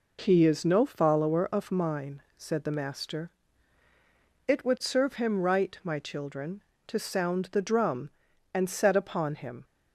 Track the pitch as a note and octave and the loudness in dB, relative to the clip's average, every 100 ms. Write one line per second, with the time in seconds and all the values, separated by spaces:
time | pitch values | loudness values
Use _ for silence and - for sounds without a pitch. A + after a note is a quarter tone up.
0 | _ - - F3+ D#3+ D3 E3+ F#3 C#4 - | _ -6 4 6 6 4 2 2 2 2
1 | D#3+ D3+ D#3 E3 F#3+ G#3 - F#3 E3 D3 | 2 4 2 0 0 -4 -2 -2 -2 -4
2 | C#3 C#3 _ _ - D#3 D3+ D3+ C#3 C#3 | -8 -14 _ _ -6 -4 -2 -4 -6 -8
3 | - D#3 E3+ _ _ _ _ _ _ _ | -8 -8 -10 _ _ _ _ _ _ _
4 | _ _ _ _ - C#4 B3 B3+ - B3+ | _ _ _ _ 0 0 2 -2 0 0
5 | C#4 - A#3 G3+ F3+ F#3+ F#3+ - F3 D3+ | 0 -2 -2 0 2 2 0 -4 -6 -6
6 | - D3 C#3+ C#3 D3 G3+ _ _ - G#3+ | -6 -10 -8 -8 -10 -10 _ _ -6 -6
7 | - G3 F3 F3+ F#3 G#3 G3 A3+ G3+ B2+ | -2 -2 0 -2 -2 -4 0 0 0 -2
8 | C#3+ _ _ _ _ F#3 F#3 - G#3 F#3+ | -8 _ _ _ _ -2 -2 2 4 4
9 | F#3+ F#3 D3+ D3+ B2+ B2 B2+ _ _ | 0 -4 -4 -4 -10 -14 -18 _ _